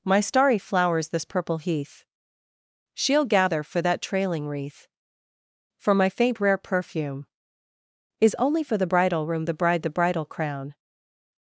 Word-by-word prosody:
My 195 +1 +4
starry 260 +4 +4
flowers 175 -5 0
this 165 -1 -3
purple 170 -4 -3
heath 155 -3 -5 0.9
She'll 295 +2 +3
gather 185 - +3
for 170 +3 -4
that 175 0 +1
trailing 185 -6 -2
wreath; 145 0 -9 0.9
For 205 - +2
my 190 -1 +4
faint 240 +4 0
rare 200 -1 +3
perfume 155 -7 -4 0.9
Is 220 -1 +5
only 295 +6 +1
for 225 -8 -2
the 190 - +1
bridal 180 -3 +1
room 165 -1 -2
The 165 +1 -2
bride 170 0 +1
the 165 - -1
bridal 175 +1 0
crown. 145 -2 -6
180 Hz, 145 wpm, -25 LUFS, 160-200 Hz, 0.9 s, Is